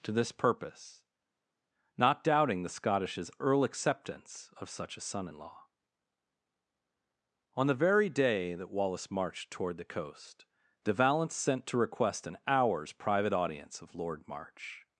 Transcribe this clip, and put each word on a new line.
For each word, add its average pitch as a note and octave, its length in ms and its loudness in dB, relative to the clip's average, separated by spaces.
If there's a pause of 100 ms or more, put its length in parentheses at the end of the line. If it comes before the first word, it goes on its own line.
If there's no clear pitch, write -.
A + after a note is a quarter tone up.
To - 80 -4
this A#2 200 0
purpose, - 720 -2 (920)
not C3 280 4
doubting D3 380 4
the F2 60 -6
Scottish's F#2+ 720 -2
earl C#3 240 4
acceptance - 920 -4
of F#2+ 120 -12
such - 280 -10
a F2+ 60 -14
son F#2+ 260 -6
in D2+ 100 -12
law, D#2 300 -16 (1900)
on C3 140 2
the C#3 80 4
very F#3+ 340 4
day A2 460 2
that F2+ 160 -10
Wallace F#2+ 400 -2
marched F#2+ 400 -4
toward F2+ 260 -4
the E2+ 80 -12
coast, - 640 -10 (360)
De G2+ 120 0
Valence C#3+ 400 2
sent C3 320 -2
to - 100 -2
request A2 500 0
an F2+ 200 -10
hour's A2+ 440 2
private G2+ 440 0
audience D#2+ 480 -4
of E2 120 -20
Lord E2 320 -6
March. - 600 -14 (120)